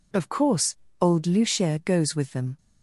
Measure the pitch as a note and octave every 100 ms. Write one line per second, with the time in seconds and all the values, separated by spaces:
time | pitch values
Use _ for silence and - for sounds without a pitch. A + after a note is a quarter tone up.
0 | _ G3 - - C#4+ F#3 - - - _
1 | F3+ E3+ F3 F#3+ A3+ - F3 D#3 - F3
2 | D3+ D3+ C#3 C3 B2+ C3+ _ _